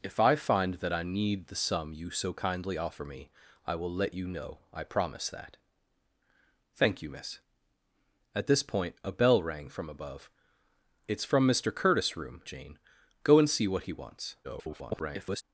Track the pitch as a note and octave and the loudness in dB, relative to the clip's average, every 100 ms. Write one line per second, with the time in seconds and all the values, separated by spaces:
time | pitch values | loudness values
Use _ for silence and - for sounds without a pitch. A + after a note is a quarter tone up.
0 | G2 - A#2 D3+ - G2 F#2 F2+ F2+ E2+ | -6 4 4 4 4 4 4 0 -2 -2
1 | F2 G2 G#2 G2+ - E2+ - F2+ D#2 D#2 | -2 0 0 -2 -4 -6 -2 -2 -2 -8
2 | F2 - F#2+ E2+ G2 F#2 F#2 D#2+ D#2+ - | -6 -4 -4 -2 -2 -2 -2 -2 -4 -6
3 | D2 C2+ C#2+ _ - _ - E2+ F2 F2+ | -10 -10 -14 _ -20 _ -6 -4 -2 -2
4 | G2 F#2 F2+ E2 - - _ D#2+ D2+ G#2 | -2 -2 -6 -6 -8 -12 _ -12 -2 0
5 | F2 - - - - - _ _ _ _ | 0 -4 -8 -8 -14 -20 _ _ _ _
6 | _ _ _ _ _ _ _ - C#3 - | _ _ _ _ _ _ _ 0 2 2
7 | D#2 C2+ - - _ _ _ _ _ _ | -10 -10 -12 -14 _ _ _ _ _ _
8 | _ _ _ G#2+ - - - G2+ E2+ - | _ _ _ -4 2 2 2 -2 -2 -4
9 | G2 F#2 B2 A#2 E2 D2+ C#2+ - D#2+ C#2+ | -10 4 6 6 4 -6 -8 -8 -8 -8
10 | C#2+ C#2 - _ _ _ _ _ _ _ | -10 -10 -16 _ _ _ _ _ _ _
11 | - G#2+ - C#3 C3 B2 A2 - F#3+ D3 | -6 -4 2 4 6 4 0 2 2 2
12 | - - C2+ D2+ - C2+ C#2 D2+ _ _ | 0 -6 -10 -12 -12 -12 -14 -18 _ _
13 | _ _ - D3+ D3+ - G#2 F#2 - D#2 | _ _ 8 8 8 2 0 0 -4 -10
14 | B1 - - - C#2 - - - - - | -12 -12 -14 -12 -12 -10 -10 -10 -8 -6
15 | D#2 F2+ - G2 - | -4 -6 -6 -8 -6